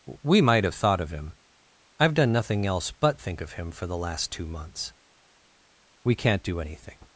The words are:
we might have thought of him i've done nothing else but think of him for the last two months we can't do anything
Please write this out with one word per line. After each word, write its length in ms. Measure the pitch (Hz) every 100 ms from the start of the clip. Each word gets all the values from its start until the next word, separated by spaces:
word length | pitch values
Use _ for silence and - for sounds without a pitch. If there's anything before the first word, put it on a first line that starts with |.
we 360 | - - 143 208
might 220 | 131 113
have 100 | 95
thought 260 | - 107 95
of 120 | 82
him 220 | 78 76 - _ _ _ _ _ -
i've 160 | 160
done 160 | 151 127
nothing 340 | 117 - 104
else 260 | 101 92 -
but 300 | - 151 -
think 220 | - 82
of 120 | 80
him 160 | - 85
for 160 | 82 90
the 120 | 87
last 340 | 85 80 -
two 140 | - 80
months 480 | 80 78 - - _ _ _ _ _ _ _ _ _ _ _ 123
we 100 | 117
can't 260 | 123 101
do 200 | - 85
anything 400 | 76 78 - - -